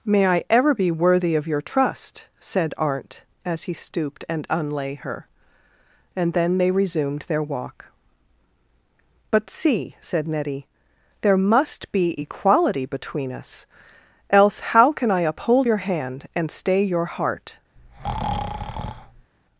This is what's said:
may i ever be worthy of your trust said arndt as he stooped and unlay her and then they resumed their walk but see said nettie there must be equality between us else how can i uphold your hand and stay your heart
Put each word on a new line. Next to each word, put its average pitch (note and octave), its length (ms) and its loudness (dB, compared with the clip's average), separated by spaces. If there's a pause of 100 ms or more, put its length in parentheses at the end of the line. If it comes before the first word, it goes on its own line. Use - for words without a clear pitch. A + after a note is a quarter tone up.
may G3+ 200 4
i F3+ 240 2
ever C4 240 4
be F#3 180 0
worthy E3+ 440 2
of D3+ 100 -2
your D3+ 140 -2
trust - 640 -4 (140)
said E3 380 -2
arndt C#3 460 -4 (200)
as E3+ 200 -4
he F3 100 -6
stooped - 560 -8
and D#3+ 180 -4
unlay D3 460 -4
her C#3 340 -10 (880)
and E3+ 160 0
then F3 240 2
they F#3 160 2
resumed D#3 560 -2
their D#3 140 0
walk C3 460 -8 (1400)
but G#3+ 200 0
see G#3+ 500 -2
said D#3 260 -2
nettie D3 420 -4 (520)
there G3 180 4
must G#3+ 540 2
be F3 220 0
equality G3 720 2
between C3+ 440 -6
us - 360 -12 (640)
else G3+ 300 6 (120)
how B3 220 8
can A3+ 180 0
i F3+ 100 2
uphold A#3+ 480 2
your A3+ 120 2
hand D3+ 580 -4
and E3 160 -2
stay F#3+ 320 0
your F3 240 0
heart B2+ 520 -4 (2000)